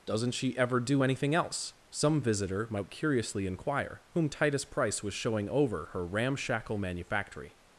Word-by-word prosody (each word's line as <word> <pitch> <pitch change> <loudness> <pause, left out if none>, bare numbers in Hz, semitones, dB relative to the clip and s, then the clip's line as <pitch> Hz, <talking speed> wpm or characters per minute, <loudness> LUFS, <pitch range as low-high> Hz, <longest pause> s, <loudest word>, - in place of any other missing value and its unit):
'Doesn't 120 +4 0
she 130 +1 -1
ever 125 0 +4
do 135 +3 +3
anything 130 +3 +2
else?' 175 -2 0 0.2
some 150 0 +3
visitor 105 -2 0
might 100 -4 -4
curiously 115 -9 0
inquire, 115 +10 -3
whom 165 -4 +2
Titus 140 -2 +2
Price 105 -6 0
was 100 -2 -5
showing 105 -1 -1
over 140 +3 +2
her 90 -3 -5
ramshackle 115 +2 -1
manufactory. 90 -2 -4
120 Hz, 155 wpm, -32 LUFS, 100-140 Hz, 0.2 s, ever